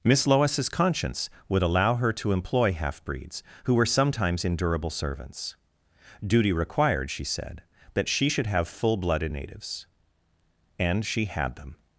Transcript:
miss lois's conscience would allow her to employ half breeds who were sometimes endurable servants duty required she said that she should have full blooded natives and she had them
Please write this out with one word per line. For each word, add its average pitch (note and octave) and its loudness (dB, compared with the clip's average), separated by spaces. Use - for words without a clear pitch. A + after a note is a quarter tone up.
miss B2+ 4
lois's C#3 4
conscience D#3+ -2
would F#2+ 2
allow F#2 4
her A#2+ 0
to - -2
employ G2 2
half D#2+ -6
breeds C#2+ -10
who B2+ 4
were A#2 6
sometimes A2+ 2
endurable E2+ 0
servants C2+ -8
duty G#2 4
required E2 0
she - -8
said - -8
that G2 0
she - 0
should C#3+ -2
have F2+ 0
full A2+ 0
blooded D#2+ 0
natives - -10
and F#2+ 0
she A2 -2
had C2+ -4
them C#2 -16